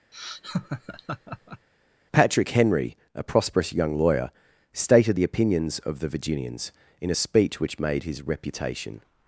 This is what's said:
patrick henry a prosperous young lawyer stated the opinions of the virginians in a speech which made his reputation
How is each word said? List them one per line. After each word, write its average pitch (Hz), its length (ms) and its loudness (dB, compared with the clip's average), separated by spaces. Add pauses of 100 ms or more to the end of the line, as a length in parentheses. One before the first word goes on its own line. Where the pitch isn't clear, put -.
(2000)
patrick 117 360 4
henry 92 480 2 (180)
a - 80 -8
prosperous - 500 0
young 78 240 0
lawyer 76 340 2 (420)
stated 113 420 4
the 92 120 2
opinions 85 560 0
of 73 180 -6
the 76 100 -4
virginians 69 640 -6 (280)
in 90 100 -4
a 85 60 0
speech - 480 2
which - 180 -6
made 73 240 -2
his 71 180 -8
reputation 67 800 -6 (260)